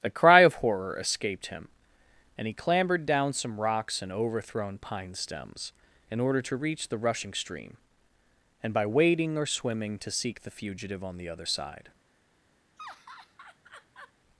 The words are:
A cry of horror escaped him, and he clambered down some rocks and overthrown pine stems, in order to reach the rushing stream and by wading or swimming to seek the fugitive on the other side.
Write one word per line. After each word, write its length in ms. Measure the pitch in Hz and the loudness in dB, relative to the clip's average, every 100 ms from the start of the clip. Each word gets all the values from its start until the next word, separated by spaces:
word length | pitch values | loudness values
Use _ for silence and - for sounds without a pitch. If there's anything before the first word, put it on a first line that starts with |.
A 60 | 110 | -6
cry 300 | - 165 180 | 6 10 12
of 160 | 175 | 10
horror 420 | - 120 98 92 - | 6 0 0 -4 -4
escaped 500 | 95 - 104 95 - | -2 -2 -4 -6 -10
him, 200 | 82 82 _ _ _ _ - _ | -12 -14 _ _ _ _ -20 _
and 120 | - 110 | -8 -6
he 60 | |
clambered 520 | 107 - 175 185 175 | -2 2 4 4 0
down 280 | 151 143 143 | 2 2 2
some 280 | 135 127 107 | -2 -4 -2
rocks 400 | 110 110 110 - | 0 0 -2 -6
and 100 | 95 | -4
overthrown 680 | 95 117 110 - 117 101 98 | -2 0 -2 -4 -6 -6 -8
pine 340 | - 104 92 | -8 -8 -8
stems, 600 | 90 - 78 57 - - _ _ _ _ | -8 -8 -8 -10 -12 -12 _ _ _ _
in 100 | 113 | -2
order 220 | 127 135 | 2 2
to 140 | 123 | 0
reach 320 | 131 151 156 - | -4 -2 -4 -6
the 100 | 113 | 0
rushing 360 | 117 113 101 | 0 0 -6
stream 440 | - - 82 52 - _ _ _ _ _ _ _ _ | -8 -8 -10 -12 -18 _ _ _ _ _ _ _ _
and 120 | 113 | -2
by 100 | 107 | 0
wading 520 | 104 123 170 170 160 156 | 2 4 4 4 0 -2
or 80 | |
swimming 520 | 147 - 123 113 107 104 | -2 -2 -2 -2 -4 -6
to 140 | - | -6
seek 320 | - 123 - | -4 -4 -6
the 80 | - | -14
fugitive 520 | - 104 95 98 98 | -10 -10 -8 -8 -8
on 140 | 95 90 | -8 -8
the 100 | 87 | -10
other 200 | 80 82 | -8 -6
side. 440 | - 71 78 - _ _ _ _ _ _ _ _ _ 1077 - - - - - - _ - - _ - 539 _ _ | -4 -6 -12 -20 _ _ _ _ _ _ _ _ _ -16 -16 -20 -20 -20 -20 -20 _ -20 -20 _ -20 -20 _ _